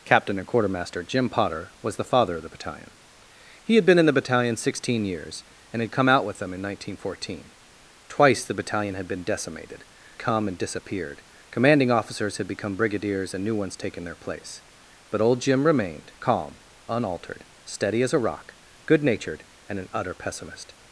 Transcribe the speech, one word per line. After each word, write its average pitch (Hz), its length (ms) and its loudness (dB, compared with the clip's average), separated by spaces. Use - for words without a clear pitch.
Captain 107 360 4
and 90 80 -8
Quartermaster 95 560 0
Jim 127 260 -2
Potter 87 520 -2
was 104 140 -4
the - 80 -6
Father 101 340 2
of 78 60 -8
the 80 60 -12
battalion. - 420 -14
He 226 120 2
had 208 100 6
been 175 140 8
in 165 80 8
the 147 60 6
battalion 120 440 2
sixteen 120 480 -2
years, 80 380 -6
and 117 100 -4
had 110 100 -4
come 131 180 4
out 131 160 6
with 101 140 -8
them 92 140 -6
in 92 80 -8
nineteen 98 360 -8
fourteen; - 520 -10
twice 139 340 6
the 107 120 -4
battalion 101 400 -4
had 92 120 -8
been 90 160 -6
decimated, 82 600 -8
come 110 300 0
and 92 100 -4
disappeared, 87 640 -6
commanding 135 400 6
officers 110 480 -2
had 95 80 -4
become 101 280 -6
brigadiers 98 600 -2
and 95 100 -6
new 113 100 -2
ones 98 220 -6
taken 92 260 -8
their 85 120 -12
place, - 480 -12
but 104 100 0
"Old 123 200 4
Jim" 135 240 2
remained, 107 540 0
calm, 82 360 -2
unaltered, 113 560 -6
steady 107 360 0
as 131 140 0
a 151 40 2
rock, 92 360 -4
good 156 160 6
natured, 98 400 -2
and 101 80 -4
an 92 160 -8
utter 92 220 -4
pessimist. - 580 -10